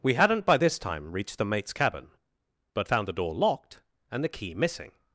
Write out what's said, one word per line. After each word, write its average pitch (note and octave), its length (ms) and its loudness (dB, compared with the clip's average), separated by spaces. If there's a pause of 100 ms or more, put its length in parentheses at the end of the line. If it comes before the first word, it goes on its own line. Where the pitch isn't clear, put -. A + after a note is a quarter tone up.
We C3 120 4
hadn't G#3 300 4
by D#3+ 120 6
this D#3+ 220 2
time D#2+ 340 -6
reached F#2+ 260 -6
the A2+ 60 0
mate's G#2 300 -2
cabin; A2+ 340 -2 (640)
but G#2 160 -2
found G#2+ 220 2
the F#2 40 -6
door E2 220 -2
locked, D#3+ 480 -2 (300)
and B2+ 120 -4
the D#3+ 40 -2
key F#2 260 -8
missing. C#3+ 400 -4 (220)